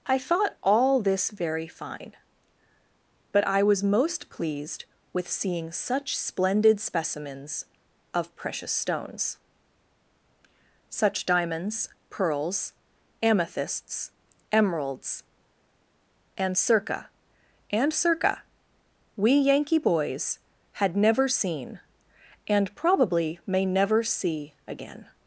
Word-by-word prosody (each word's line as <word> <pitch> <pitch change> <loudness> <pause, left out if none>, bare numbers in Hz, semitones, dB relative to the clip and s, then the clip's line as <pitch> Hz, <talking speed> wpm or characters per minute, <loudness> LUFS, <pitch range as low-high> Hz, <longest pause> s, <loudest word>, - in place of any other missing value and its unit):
I 265 0 +3
thought 350 +10 0
all 250 +5 +4
this 195 -2 +2
very 165 -5 -4
fine; - - -12 1.2
but 205 0 +4
I 195 0 +2
was 200 -1 +3
most 255 +13 0
pleased 150 -1 -5 0.3
with 180 -1 -4
seeing 170 -4 0
such 270 +9 0
splendid 205 +3 +3
specimens 150 -6 -1 0.5
of - - -3
precious - - -5
stones. - - -1 1.5
Such 205 -2 0
diamonds, 180 +4 +1 0.2
pearls, 170 0 -1 0.5
amethysts, 215 -7 0 0.4
emeralds, 165 -11 0 1.1
and 190 -1 -1
circa, 220 -2 +2 0.6
and 270 +9 +1
circa, 335 +1 +2 0.7
we 220 +4 +3
Yankee 285 +3 +3
boys 150 - +1 0.3
had 195 -1 -1
never 225 +6 +3
seen, 170 - 0 0.7
and 205 -1 0
probably 175 - +1
may 190 0 0
never 195 +4 +2
see 155 -9 0
again. - - -12
200 Hz, 95 wpm, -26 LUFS, 170-225 Hz, 1.5 s, all